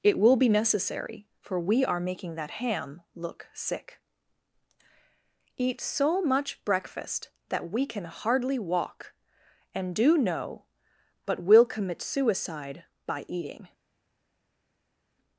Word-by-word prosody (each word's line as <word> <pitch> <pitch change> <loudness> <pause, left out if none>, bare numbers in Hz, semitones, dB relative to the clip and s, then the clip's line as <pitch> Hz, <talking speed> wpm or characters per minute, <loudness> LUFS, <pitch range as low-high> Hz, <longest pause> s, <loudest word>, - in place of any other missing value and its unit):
It 415 -3 +5
will 235 +5 +8
be 255 -1 +4
necessary 210 -1 +1
for 185 -2 -3
we 210 +10 +2
are 175 - 0
making 180 -1 -5
that 155 -2 -6
ham 200 - -4
look 170 0 -9
sick. - - -6 1.6
Eat 250 -1 -1
so 315 +7 +1
much 280 -3 0
breakfast 190 -2 -2 0.2
that 170 - -3
we 240 +6 +1
can 215 -8 -7
hardly 250 +10 0
walk 180 -6 -3 0.6
and 180 -2 -4
do 290 +10 +6
know 280 - -2 0.6
but - - -2
will 220 +6 +10
commit 195 -7 -5
suicide 170 - -2 0.2
by - - -5
eating. - - -7
215 Hz, 115 wpm, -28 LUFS, 180-260 Hz, 1.6 s, will